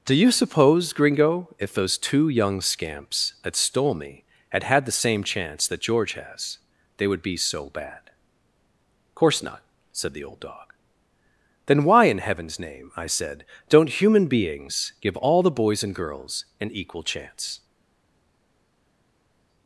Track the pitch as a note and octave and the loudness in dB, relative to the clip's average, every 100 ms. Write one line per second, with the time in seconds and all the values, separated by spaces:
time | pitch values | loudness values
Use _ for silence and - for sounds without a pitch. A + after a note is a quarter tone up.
0 | - C#3 A#3+ A3+ A#3+ E3 C#3 E3 E3+ - | 2 4 6 4 2 6 6 6 0 2
1 | D3 C#3+ D3+ F3 F3 - G2+ - F#2+ - | 2 4 2 2 -8 -8 -6 -2 -2 -2
2 | - C#3 D#3+ A#2+ G2+ G2 - - E2 D2 | 0 0 2 2 0 0 -4 -4 -8 -10
3 | - - - _ F2 - - B2+ C#3+ F2 | -8 -6 -6 _ -6 -4 -2 0 0 -2
4 | C#2+ C2+ _ _ _ F#2+ - C3+ B2+ - | -8 -18 _ _ _ -4 2 2 2 -2
5 | A#2+ G#2 G2 G#2 E2 D2+ - F2 - A#2 | 0 0 -2 -6 -6 -4 -4 -4 -2 -2
6 | G2+ - - - - - _ _ _ - | -2 -8 -14 -12 -12 -12 _ _ _ -4
7 | G2+ F#2 F#2+ E2+ - D#2+ C#2+ D#2 C#2 - | -2 -2 -4 -4 -4 -6 -8 -10 -12 -16
8 | _ _ _ _ _ _ _ _ _ _ | _ _ _ _ _ _ _ _ _ _
9 | _ - D#3+ - - - _ _ _ - | _ 2 2 2 -6 -16 _ _ _ -10
10 | E2 D2 C#2 - - - - _ _ _ | -8 -10 -14 -14 -18 -18 -20 _ _ _
11 | _ _ _ _ _ _ - C#3+ D3 A#3 | _ _ _ _ _ _ 0 2 6 6
12 | G3+ G2 G#2+ F2 D#2+ - E2 C2+ C2+ - | 6 2 -4 -6 -8 -12 -14 -16 -16 -12
13 | E2 - E2 C#2+ - - _ D3+ D#3 - | -6 -6 -6 -10 -18 -20 _ 6 6 2
14 | G3+ G#3+ E3 B2 F2 C#2+ C#2 - - _ | 4 4 4 2 0 -6 -8 -8 -8 _
15 | G2+ F2 C3+ F3 F3+ B2 G#2+ G#2+ G#2 F#2+ | -4 -2 2 4 2 2 0 0 -4 -6
16 | D#2+ C#2 C2 - - _ G#2+ A2 F2 E2+ | -8 -8 -10 -12 -12 _ -10 -8 -10 -8
17 | D#2+ E2+ C#2+ - - - _ _ _ _ | -8 -8 -12 -12 -12 -12 _ _ _ _
18 | _ _ _ _ _ _ _ _ _ _ | _ _ _ _ _ _ _ _ _ _
19 | _ _ _ _ _ _ | _ _ _ _ _ _